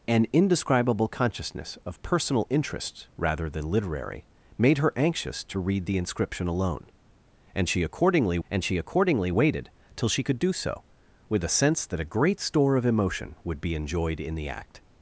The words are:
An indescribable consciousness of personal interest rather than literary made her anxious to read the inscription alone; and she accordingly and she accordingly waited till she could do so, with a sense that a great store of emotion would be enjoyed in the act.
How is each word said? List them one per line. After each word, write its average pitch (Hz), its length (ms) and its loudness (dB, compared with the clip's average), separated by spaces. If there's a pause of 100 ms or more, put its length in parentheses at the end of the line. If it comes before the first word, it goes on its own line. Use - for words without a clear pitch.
An 113 260 6
indescribable 123 720 4
consciousness - 760 -4
of - 160 -8
personal 143 480 0
interest - 680 -4
rather 78 340 0
than 78 180 -4
literary 76 560 -2 (320)
made 135 220 4
her 147 160 2
anxious - 480 -2
to - 160 -6
read 95 260 0
the 98 140 0
inscription 90 480 -2
alone; 87 400 -2 (680)
and 92 160 0
she 90 140 0
accordingly 123 640 2
and 98 160 -2
she 92 140 0
accordingly 120 540 0
waited 90 400 0 (260)
till 113 140 0
she 135 120 -2
could 127 160 0
do 185 140 0
so, - 300 -6 (480)
with 104 120 2
a 80 60 -4
sense - 380 2
that 80 140 -6
a 78 120 -6
great 156 280 2
store 139 360 2
of 120 80 0
emotion 107 580 0
would 82 160 -4
be 82 160 -2
enjoyed 80 460 -2
in 78 140 -6
the 76 160 -6
act. - 320 -14 (200)